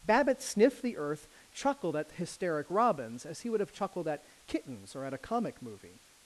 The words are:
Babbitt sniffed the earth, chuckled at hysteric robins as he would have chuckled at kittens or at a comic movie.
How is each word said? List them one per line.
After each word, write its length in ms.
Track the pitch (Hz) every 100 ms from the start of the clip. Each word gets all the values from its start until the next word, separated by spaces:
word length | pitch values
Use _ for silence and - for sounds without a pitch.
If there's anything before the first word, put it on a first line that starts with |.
Babbitt 380 | - 226 277 247
sniffed 400 | - 202 247 262
the 160 | 240 -
earth, 300 | 147 151 - - -
chuckled 440 | - 277 269 175
at 180 | 151 151
hysteric 540 | - 170 - 180 151 -
robins 560 | 190 240 151 113 120
as 160 | 147 156
he 80 | 240
would 100 | 220
have 120 | 196
chuckled 360 | - 196 185 160
at 180 | 147 - - -
kittens 480 | 320 - 113 98
or 100 | 139
at 80 | 135
a 40 | 135
comic 440 | - 233 180 -
movie. 400 | 120 101 - - - -